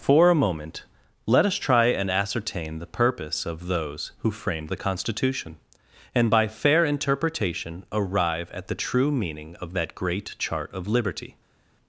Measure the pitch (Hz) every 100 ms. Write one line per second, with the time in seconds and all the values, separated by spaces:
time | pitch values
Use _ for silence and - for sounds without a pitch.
0 | - 147 175 170 107 78 78 - - _
1 | _ _ - 127 190 - - 120 120 98
2 | 98 92 101 120 - 90 80 80 85 -
3 | 120 - 76 - 87 82 90 87 78 71
4 | - - 110 101 - 80 78 92 98 95
5 | - 113 131 131 82 80 _ _ _ -
6 | - 123 117 113 110 - 147 160 156 143
7 | 139 139 160 - 95 82 85 85 - 107
8 | 95 95 85 82 87 - - 98 - 127
9 | 143 143 87 76 78 87 85 90 82 -
10 | 92 92 - - - 80 73 92 92 120
11 | 107 - - _ _ _ _ _